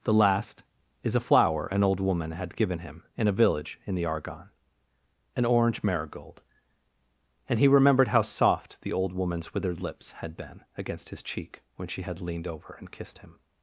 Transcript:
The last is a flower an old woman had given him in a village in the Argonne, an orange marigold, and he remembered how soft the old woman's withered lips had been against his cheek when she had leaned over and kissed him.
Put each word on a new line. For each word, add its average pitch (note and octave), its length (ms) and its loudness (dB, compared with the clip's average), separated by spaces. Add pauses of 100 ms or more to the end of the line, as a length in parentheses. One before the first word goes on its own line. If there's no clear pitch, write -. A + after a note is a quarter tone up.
The A2 100 2
last G2+ 500 2 (400)
is A#2+ 120 0
a A#2+ 60 4
flower E2+ 460 4
an G2+ 160 2
old F#2+ 160 4
woman F2 320 0
had E2+ 240 -8
given F#2 240 0
him D#2+ 240 -12 (140)
in A2 100 0
a G2+ 60 2
village F#2 520 0
in F#2+ 100 -4
the E2+ 100 0
Argonne, D#2+ 460 -6 (840)
an B2 100 0
orange A#2 380 2
marigold, D#2 580 -4 (1080)
and A#2+ 100 0
he C#3 80 4
remembered C3+ 420 6
how A#2 120 4
soft - 640 0
the G2 100 -4
old F#2 200 0
woman's F2 400 -2
withered F2+ 280 -4
lips - 320 -8
had E2+ 240 -10
been D#2 260 -14 (140)
against F#2 320 -8
his - 140 -12
cheek - 400 -10 (140)
when F2 120 -8
she - 140 -8
had F2 180 -6
leaned E2+ 260 -6
over D#2+ 320 -10
and F2+ 140 -14
kissed - 260 -14
him. E2+ 200 -20 (240)